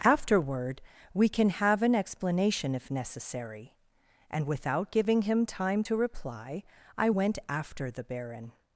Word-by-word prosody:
Afterward 145 - +3 0.3
we 225 +4 +5
can 220 0 +4
have 205 +3 +3
an 240 +1 +6
explanation 185 - 0
if 130 -1 -7
necessary," 120 -3 -7 0.6
and 155 -1 -2
without 150 +5 -2
giving 225 0 +3
him 225 +2 +2
time 200 -1 -1
to 220 +1 -1
reply 140 - -5 0.3
I 220 +1 +4
went 205 0 +2
after 140 -3 -5
the 125 - -9
baron. 115 -2 -9
185 Hz, 135 wpm, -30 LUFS, 130-215 Hz, 0.6 s, an